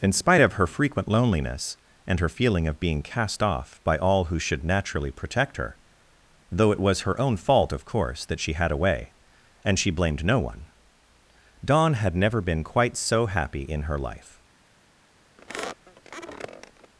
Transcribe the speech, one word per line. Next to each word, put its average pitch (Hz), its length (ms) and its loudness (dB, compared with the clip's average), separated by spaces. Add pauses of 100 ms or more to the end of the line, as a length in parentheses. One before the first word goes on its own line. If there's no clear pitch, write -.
In 196 100 4
spite 175 300 4
of 113 140 6
her 92 120 2
frequent 131 440 -2
loneliness, 90 640 0 (320)
and 85 140 0
her 82 80 2
feeling 95 380 2
of 76 120 -4
being 80 220 0
cast 107 420 -4
off 80 400 -4
by 80 140 2
all 92 280 2
who 82 140 -2
should 73 240 -4
naturally 80 480 -2
protect - 460 -4
her, 58 200 -8 (760)
though 104 180 4
it 98 100 0
was 95 200 2
her 95 200 -2
own 127 160 0
fault, 101 380 2
of 71 140 -8
course, 69 400 -4
that 80 120 -6
she - 140 -4
had 80 180 0
away, 76 420 -2 (520)
and 95 140 2
she - 120 0
blamed 78 320 0
no 117 160 2
one, 60 280 -6 (1000)
Dawn 156 300 4
had 104 200 0
never 104 280 2
been 82 200 0
quite 120 320 0
so 117 300 0
happy 87 380 -4
in 76 200 -4
her 76 160 -2
life. - 400 -10 (2500)